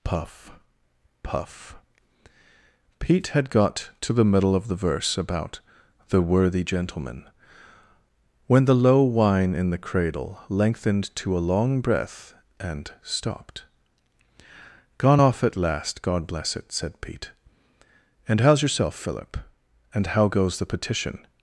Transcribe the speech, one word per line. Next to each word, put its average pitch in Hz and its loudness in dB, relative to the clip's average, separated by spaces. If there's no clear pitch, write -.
(Puff, - -8
Puff) - -8
Pete 185 0
had 139 -2
got - 0
to - -4
the 113 4
middle 98 4
of 95 -2
the 98 -2
verse 87 -2
about 87 -6
"the 95 4
worthy 90 2
gentleman," 80 -6
when 127 4
the 131 4
low 131 6
whine 101 2
in 90 0
the 87 -2
cradle 82 -4
lengthened 101 0
to 95 -2
a 87 0
long 117 0
breath - -4
and 76 -8
stopped. - -8
"Gone 139 4
off 135 4
at 117 0
last, 80 -4
God 87 -2
bless 80 -6
it," - -14
said - -8
Pete. - -14
"And 110 2
how's 143 4
yourself, 95 -2
Philip? - -10
And 101 -2
how 101 2
goes 95 0
the - -4
petition?" - -8